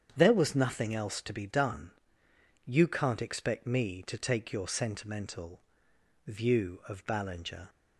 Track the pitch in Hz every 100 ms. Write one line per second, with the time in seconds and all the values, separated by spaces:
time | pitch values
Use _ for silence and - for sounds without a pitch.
0 | _ - 180 226 147 139 127 - 110 110
1 | 104 - - 104 101 143 135 80 85 _
2 | _ _ _ _ _ _ - 127 170 -
3 | 135 110 120 - - 110 - 127 107 90
4 | - 110 - 117 - 113 90 - 117 104
5 | 107 107 95 - 85 90 _ _ _ _
6 | _ _ - 104 117 120 92 90 - 98
7 | - 107 98 87 87 85 87 _ _